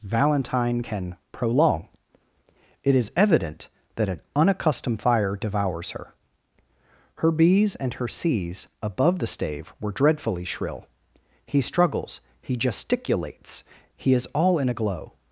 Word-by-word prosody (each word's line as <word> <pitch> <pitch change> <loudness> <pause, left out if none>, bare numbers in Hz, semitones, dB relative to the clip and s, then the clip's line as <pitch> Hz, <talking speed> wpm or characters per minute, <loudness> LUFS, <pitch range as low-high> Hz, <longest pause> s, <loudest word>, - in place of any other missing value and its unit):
Valentine 120 +1 +1
can 95 -6 -6 0.2
"prolong." 130 +7 +2 1.0
It 135 -1 +4
is 120 -5 +2
evident 160 - +2 0.3
that 110 -3 0
an 90 - -6
unaccustomed 150 - +2
fire 105 -5 +2
devours 100 -5 -2
her. - - -12 1.0
Her 165 0 +2
b's 185 +6 +4
and 130 -3 -4
her 125 - -4
c's 95 - 0
above 130 - +1
the - - -2
stave 75 -7 -2
were 105 -1 -4
dreadfully 115 - +1
shrill. - - -5 0.6
He 140 - +1
struggles, 175 +5 +1 0.2
he 125 - -3
gesticulates, 120 -3 0 0.3
he 130 - +3
is 125 0 +3
all 175 +3 +2
in 130 -3 0
a - - +1
glow. 105 -7 -4
120 Hz, 130 wpm, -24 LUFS, 105-150 Hz, 1.0 s, It